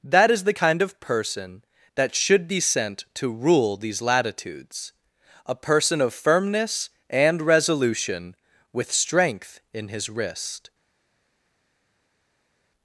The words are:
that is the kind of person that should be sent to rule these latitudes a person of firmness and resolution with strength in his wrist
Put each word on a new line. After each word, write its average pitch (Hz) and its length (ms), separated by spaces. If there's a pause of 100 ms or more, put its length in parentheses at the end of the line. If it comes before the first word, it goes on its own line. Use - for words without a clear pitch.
that 185 280
is 208 120
the 208 100
kind 165 300
of 190 200
person 101 640 (320)
that 135 200
should 196 320
be 185 140
sent 107 440 (100)
to 131 160
rule 117 460
these 104 240
latitudes 113 920 (520)
a 131 100
person 151 440
of 123 140
firmness 202 800 (180)
and 156 320
resolution 131 920 (360)
with 120 200
strength - 680 (120)
in 107 160
his 107 200
wrist - 600 (2250)